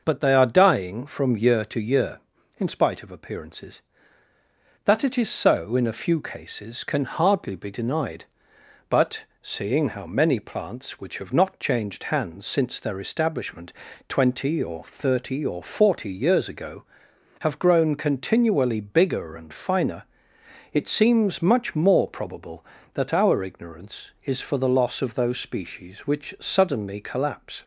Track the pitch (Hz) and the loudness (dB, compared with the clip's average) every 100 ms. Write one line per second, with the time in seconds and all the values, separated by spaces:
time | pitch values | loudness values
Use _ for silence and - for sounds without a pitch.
0 | - 139 139 135 127 143 190 120 92 104 | -2 0 4 6 6 8 8 6 -2 -8
1 | 139 - 135 110 117 117 107 117 107 135 | -8 -2 0 4 4 4 0 -4 0 0
2 | 95 71 _ _ _ _ 185 - 143 - | 0 -4 _ _ _ _ -4 2 2 2
3 | 98 90 - 98 80 - - - _ _ | -12 -16 -8 -8 -8 -14 -16 -18 _ _
4 | _ _ _ _ _ _ _ _ - 220 | _ _ _ _ _ _ _ _ 2 2
5 | 269 - 220 - 190 117 87 127 120 - | 2 0 -2 2 4 4 2 0 0 0
6 | - 165 - - - - 107 120 - 147 | -2 -2 -2 -14 -14 -12 -12 -10 -4 -2
7 | 131 - 180 196 - 95 104 101 117 156 | -2 2 2 2 -2 -8 -8 -4 -2 -2
8 | 110 80 - _ _ _ - - _ 127 | -2 -8 -16 _ _ _ -20 -20 _ 2
9 | 170 - - _ - - 104 143 139 101 | 2 -2 -16 _ -12 -6 0 0 0 -4
10 | 82 107 160 117 - 101 85 123 - - | -4 0 2 0 -2 -8 -8 -10 -12 -12
11 | 95 - 95 131 190 _ - 123 104 - | -12 -10 -2 0 0 _ -2 0 -2 -8
12 | - 147 95 87 - - 127 - 113 95 | -4 -4 -4 -8 -4 -2 -2 -4 -6 -6
13 | - - 160 151 - - 87 - - - | -8 -4 -2 -4 -10 -12 -16 -18 -20 -20
14 | _ - 127 127 139 160 90 82 - - | _ 2 2 2 -2 -2 -4 -6 -12 -4
15 | 139 127 - 131 139 87 - - 208 - | 0 0 -2 -4 -4 -6 -10 2 4 4
16 | 104 92 139 185 110 76 78 78 _ _ | -6 -2 2 2 0 -8 -10 -12 _ _
17 | _ _ _ _ 156 139 180 170 160 143 | _ _ _ _ -4 2 4 4 4 0
18 | 151 135 - 233 233 170 127 113 104 160 | -2 -2 2 2 4 2 2 0 0 2
19 | 185 110 82 80 80 - - 185 139 85 | 4 0 -6 -12 -14 -10 -2 0 0 -4
20 | - _ _ _ - - - 151 - - | -14 _ _ _ -20 -20 -4 -4 -2 2
21 | 226 233 208 - 170 247 - 151 180 170 | 4 4 2 0 2 2 0 2 4 4
22 | 101 - 95 90 87 82 - - _ - | 2 -6 -8 -8 -12 -14 -16 -20 _ -6
23 | 139 170 208 123 95 - 85 80 92 - | 0 2 2 2 -2 -8 -14 -14 -14 -16
24 | - _ - 127 - 135 127 131 123 - | -18 _ -4 -4 -2 0 2 2 0 -2
25 | 123 127 123 123 - 107 85 - 90 98 | -4 -2 -2 -2 -6 -8 -8 -14 -16 -10
26 | - 147 - - - - 185 123 101 101 | -4 -4 -6 -10 -2 2 2 0 -4 -8
27 | - 127 143 - - - | -6 -2 -2 -4 -14 -18